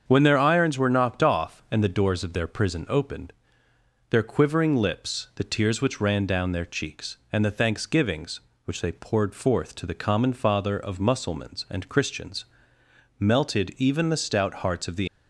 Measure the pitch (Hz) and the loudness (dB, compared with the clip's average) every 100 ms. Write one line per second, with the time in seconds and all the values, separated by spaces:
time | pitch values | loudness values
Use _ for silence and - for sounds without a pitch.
0 | - 135 147 143 147 175 170 135 131 127 | 4 6 6 6 4 4 2 0 2 2
1 | 123 - 156 92 78 - _ 110 104 90 | 0 2 2 2 -4 -10 _ 0 0 2
2 | 98 90 90 85 82 - 101 82 85 135 | 0 0 -4 -4 -6 -2 -2 -2 -2 -2
3 | 139 71 - _ _ _ _ _ _ _ | -2 -10 -12 _ _ _ _ _ _ _
4 | _ 117 107 - 147 160 160 135 98 - | _ 0 0 2 4 4 2 4 2 -2
5 | - - - - - - 107 113 135 - | -8 -8 -10 -8 -6 0 0 2 -2 0
6 | 104 101 98 92 92 85 85 - 82 - | 0 2 0 0 0 -2 -4 -6 -8 -10
7 | - - _ 110 107 101 117 104 - 160 | -14 -14 _ 0 0 0 -2 -2 0 0
8 | 120 78 76 - _ _ - - 87 - | 0 -4 -10 -14 _ _ -10 -6 -6 -6
9 | - 110 104 - 135 107 78 - 87 82 | -2 0 0 0 0 0 -2 -10 -10 -6
10 | - 104 127 123 107 101 98 101 - 92 | 0 2 2 2 0 2 -2 -4 -6 -2
11 | 101 127 - 78 60 - - 95 - - | 0 0 -4 -8 -10 -14 -8 -8 0 0
12 | 131 - 82 - - _ _ _ _ _ | 0 -6 -12 -14 -16 _ _ _ _ _
13 | _ _ 104 123 147 107 90 - 131 143 | _ _ 2 2 2 -2 -4 0 0 0
14 | 165 156 - 104 98 - 95 85 - 90 | 0 -2 0 0 0 -2 -4 -4 -6 -4
15 | 92 _ | -6 _